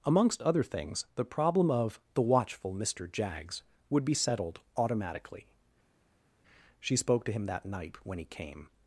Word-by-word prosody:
Amongst 200 Hz, +10 st, +5 dB
other 165 Hz, -2 st, +4 dB
things, -, -, -5 dB
the -, -, -2 dB
problem 170 Hz, +3 st, +4 dB
of 115 Hz, -3 st, +1 dB, 0.2 s
the 130 Hz, -, +4 dB
watchful 115 Hz, -6 st, +2 dB
Mister 95 Hz, -3 st, -2 dB
Jaggs 90 Hz, -3 st, -5 dB, 0.3 s
would 145 Hz, 0 st, +3 dB
be 150 Hz, +2 st, +2 dB
settled 115 Hz, -, 0 dB, 0.2 s
automatically. 115 Hz, -7 st, -2 dB, 1.3 s
She 130 Hz, -, 0 dB
spoke 125 Hz, -2 st, +3 dB
to 110 Hz, -, -2 dB
him 105 Hz, -3 st, -3 dB
that 90 Hz, -1 st, -5 dB
night 95 Hz, -1 st, -8 dB
when 95 Hz, -2 st, -7 dB
he 80 Hz, -, -9 dB
came. -, -, -12 dB
115 Hz, 155 wpm, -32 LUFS, 95-140 Hz, 1.3 s, Amongst